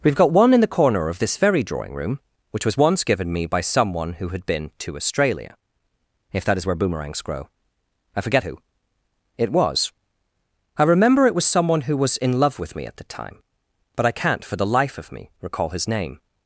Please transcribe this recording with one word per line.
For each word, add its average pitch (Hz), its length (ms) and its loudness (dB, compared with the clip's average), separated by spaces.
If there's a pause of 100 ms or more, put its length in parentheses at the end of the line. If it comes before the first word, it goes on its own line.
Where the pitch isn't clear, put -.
We've 147 120 4
got 160 160 6
one 220 200 6
in 247 100 6
the - 140 0
corner 107 340 2
of 85 100 -6
this - 180 -2
very 196 240 2
drawing 64 320 -6
room, 80 260 -4 (300)
which - 160 -6
was 110 100 0
once 160 280 2
given 95 280 0
me 85 140 -2
by 90 160 0
someone 87 520 0
who 87 160 -8
had 90 180 -8
been 76 320 -4
to 76 160 -8
Australia 87 600 -2 (800)
(if 95 100 -2
that 98 140 2
is 90 80 -6
where 90 140 -2
boomerangs 78 420 -2
grow): 69 280 -8 (680)
I - 60 -2
forget 117 240 0
who 78 160 -10 (760)
It 113 140 0
was. 123 400 0 (840)
I 151 80 4
remember 233 420 4
it 208 80 2
was 175 100 0
someone 165 360 2
who 139 160 -2
was 135 200 0
in 127 220 0
love 143 200 0
with 82 160 -8
me 71 100 -8
at - 120 -14
the - 80 -16
time, - 340 -14 (560)
but 117 100 0
I 120 60 4
can't - 340 -2
for - 100 -8
the 98 160 -2
life 135 280 0
of - 120 -14
me 52 200 -14 (100)
recall 85 300 -6
his 87 160 -4
name. 92 340 -4 (240)